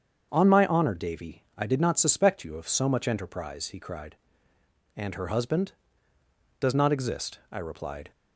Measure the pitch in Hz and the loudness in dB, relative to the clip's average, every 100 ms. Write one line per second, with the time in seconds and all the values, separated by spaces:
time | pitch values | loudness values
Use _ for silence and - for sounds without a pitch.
0 | _ _ _ 151 196 196 196 165 151 90 | _ _ _ 4 8 8 6 4 2 0
1 | 87 82 82 - _ - 107 131 170 160 | -4 -6 -10 -14 _ -6 -2 2 2 2
2 | 165 - 196 - - - - - 135 127 | 0 4 2 2 -12 -10 -4 -2 0 0
3 | - 110 90 90 76 71 - 92 - 82 | 0 -2 -4 -8 -10 -10 -10 -12 -10 -10
4 | 76 - _ _ _ _ _ _ _ - | -12 -18 _ _ _ _ _ _ _ -8
5 | 101 87 92 110 123 165 190 _ _ _ | -8 -6 -2 -2 0 -2 -2 _ _ _
6 | _ _ _ _ _ _ 131 139 143 143 | _ _ _ _ _ _ -2 2 2 0
7 | 123 82 - - _ 101 82 76 71 71 | -2 -6 -10 -12 _ -10 -10 -8 -10 -10
8 | - _ _ | -14 _ _